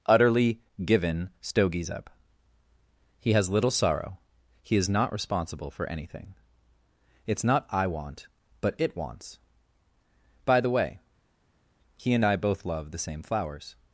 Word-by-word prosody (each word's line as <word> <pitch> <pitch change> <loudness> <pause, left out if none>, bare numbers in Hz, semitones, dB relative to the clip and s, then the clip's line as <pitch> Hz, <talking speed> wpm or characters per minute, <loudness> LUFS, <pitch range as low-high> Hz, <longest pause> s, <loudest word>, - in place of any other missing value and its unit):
utterly... 115 0 +6 0.2
given 90 -4 +2
stogies 90 -6 +1
up, - - -9 1.1
he 110 - +2
has 100 -3 +3
little 110 +5 +3
sorrow, 100 -6 +1 0.5
he - - 0
is 100 -2 +3
not 100 +1 +2
responsible 95 -4 -4
for - - -6
anything. 85 +5 -10 0.9
It's - - -1
not - - +3
I 95 -1 +1
want, 75 -6 -7 0.3
but - - +1
it - - 0
wants. - - -10 1.1
By 130 -1 +6
the 125 0 0
way, 125 - 0 1.0
he 125 - -1
and 115 -3 +4
I 100 -1 +4
both 100 -1 -1
love 80 -3 -6
the 85 - -9
same 80 -1 -5
flowers. 75 -3 -5
100 Hz, 140 wpm, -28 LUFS, 85-115 Hz, 1.1 s, utterly